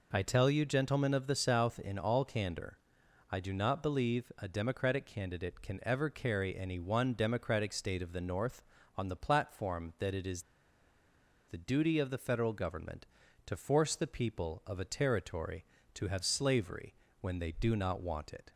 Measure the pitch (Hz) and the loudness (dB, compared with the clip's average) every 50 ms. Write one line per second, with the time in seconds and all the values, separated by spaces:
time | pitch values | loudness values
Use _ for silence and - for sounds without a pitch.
0 | _ _ - 101 98 - - 127 127 139 143 151 151 139 147 135 135 - 139 143 | _ _ 0 0 0 4 4 6 6 6 6 4 2 2 2 2 2 2 2 2
1 | 139 139 139 135 131 139 139 - - - 123 117 117 117 - - - 101 98 101 | 4 4 2 0 2 0 0 0 2 2 4 4 4 2 0 -4 -6 -6 -4 -2
2 | 80 104 117 131 139 - - 113 101 90 85 - - - - _ _ _ _ _ | 0 2 2 2 2 2 0 0 0 0 -2 -4 -8 -10 -14 _ _ _ _ _
3 | _ _ _ - _ _ 92 95 90 95 95 95 101 120 139 165 151 151 147 139 | _ _ _ -20 _ _ -6 -4 -2 -2 0 2 2 2 2 2 0 0 2 2
4 | 123 117 120 123 117 - - - - 95 90 104 104 127 131 - - 127 131 139 | 2 2 2 0 -2 -6 -12 -10 -10 -6 -2 -2 -2 -2 0 2 2 2 2 0
5 | - - - 107 98 92 90 85 92 90 - - - - 95 - - 110 123 131 | -4 -6 -6 -6 -4 -4 -4 -4 -4 -6 -6 -6 -8 -8 -6 -4 0 -2 0 0
6 | 151 147 - - - 123 107 98 95 92 90 - 95 92 90 87 85 92 107 117 | 0 -4 -4 -2 -2 0 2 2 0 0 -2 -4 -4 -4 -4 -4 -2 0 2 2
7 | 127 131 120 - 110 110 120 120 - - 117 107 107 101 - - - 104 92 90 | 2 2 2 2 2 2 2 -2 0 0 0 0 0 -2 -4 -4 -2 -2 -2 -2
8 | 90 85 87 90 87 90 90 92 110 127 - - - - - - - _ _ - | -4 -4 -4 -4 -2 -2 0 0 -2 -2 -4 -8 -20 -20 -20 -20 -20 _ _ -6
9 | 98 95 92 - - - 147 147 131 - - - 110 95 87 85 85 82 - _ | -4 -4 -4 -6 2 4 4 4 4 0 -6 -4 -4 -2 -2 -4 -6 -8 -6 _
10 | 101 98 95 95 90 95 90 87 - _ _ _ _ _ _ _ _ _ _ _ | -4 -2 -2 -2 -4 -4 -6 -6 -8 _ _ _ _ _ _ _ _ _ _ _
11 | _ _ _ _ _ _ _ _ _ _ - 87 85 - 127 147 156 165 160 151 | _ _ _ _ _ _ _ _ _ _ -12 -10 -2 2 2 4 4 4 4 4
12 | 143 131 135 127 - - 123 113 117 113 107 - 95 85 85 80 82 82 82 85 | 2 0 -2 -6 0 0 2 2 2 0 0 0 -2 -2 -2 -4 -8 -8 -10 -10
13 | - - _ - - - - - _ - 101 - - - 135 151 160 143 - - | -14 -20 _ -20 -20 -20 -20 -20 _ -8 -6 -6 0 4 4 4 4 4 0 -2
14 | 170 151 - - 123 110 - - 87 80 80 - _ - 98 92 95 - - - | -4 -4 -2 -2 -2 -2 -2 -2 -4 -4 -4 -6 _ -8 -6 -6 -4 -6 -2 0
15 | 147 135 120 95 - - - 82 80 - 87 82 - _ - - _ - _ - | 2 2 2 0 -2 -4 -6 -4 -4 -4 -6 -8 -10 _ -20 -20 _ -18 _ -6
16 | 104 92 95 92 - - - - 139 139 131 123 95 - - - - - _ - | -4 -2 -2 -2 0 0 0 2 2 4 4 2 2 -2 -8 -12 -12 -16 _ -20
17 | _ _ _ _ - 92 90 90 85 82 82 - 113 113 113 104 95 92 90 - | _ _ _ _ -4 -4 -2 -2 -2 -4 -2 2 2 2 2 2 2 0 -2 -2
18 | 87 87 78 76 73 - - - - - _ | -2 -4 -4 -4 -6 -10 -14 -16 -16 -18 _